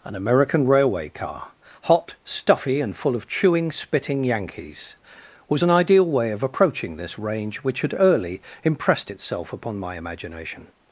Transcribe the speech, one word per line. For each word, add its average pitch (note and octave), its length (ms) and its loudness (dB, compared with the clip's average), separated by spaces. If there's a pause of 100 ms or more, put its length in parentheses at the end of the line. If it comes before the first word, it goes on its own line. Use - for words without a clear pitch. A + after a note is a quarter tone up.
An - 120 -10
American B2+ 520 2
railway B2 420 2
car, D2 420 -10 (320)
hot, - 400 2
stuffy - 580 2
and G#2 160 -4
full C3 180 0
of A2 120 -6
chewing, E3+ 440 2
spitting C#3 520 -2
Yankees, F2+ 720 -4 (520)
was D3+ 160 2
an F3 80 4
ideal F3+ 360 6
way A#2+ 260 0
of G#2 100 -4
approaching C3 540 0
this E2+ 240 -10
range G#2+ 380 -4
which C3 240 -4
had C#3+ 120 -2
early A2+ 480 2 (220)
impressed - 480 0
itself F#2 420 -8
upon G#2 280 -8
my F2+ 180 -6
imagination. E2 680 -12 (240)